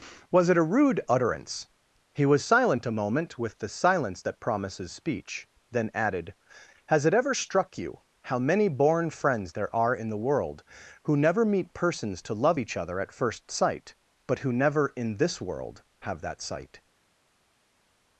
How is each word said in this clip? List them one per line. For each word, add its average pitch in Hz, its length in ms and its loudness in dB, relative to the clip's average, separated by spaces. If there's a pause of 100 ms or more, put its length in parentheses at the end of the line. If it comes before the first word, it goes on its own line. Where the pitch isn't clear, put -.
(300)
Was 180 180 6
it 180 80 6
a 170 60 6
rude 226 440 4
utterance? 107 600 0 (440)
He 143 140 2
was 143 180 6
silent 226 440 2
a 110 120 -2
moment 113 400 -2
with 117 200 -6
the 107 100 -6
silence 147 540 0
that - 180 -6
promises 98 540 -4
speech, - 520 -8 (260)
then 113 220 0
added 92 420 -2 (500)
"Has 151 180 2
it 160 100 4
ever 262 200 2
struck - 440 -2
you 85 200 -8 (240)
how 123 180 -4
many 185 300 2
born 156 400 2
friends 113 420 -2
there 104 240 -6
are 117 180 2
in 110 140 -6
the 107 160 -6
world 95 400 -2 (400)
who 151 140 2
never 175 260 4
meet 202 300 -2
persons 113 480 -4
to - 140 -8
love 147 260 2
each 110 180 -6
other 90 240 -4
at - 100 -6
first - 400 -4
sight, - 440 -4 (320)
but 131 140 -2
who 127 120 -2
never 143 440 2
in 113 180 -4
this 160 260 -2
world 65 420 -10 (200)
have 90 180 -8
that 82 220 -10
sight?" - 400 -12 (1400)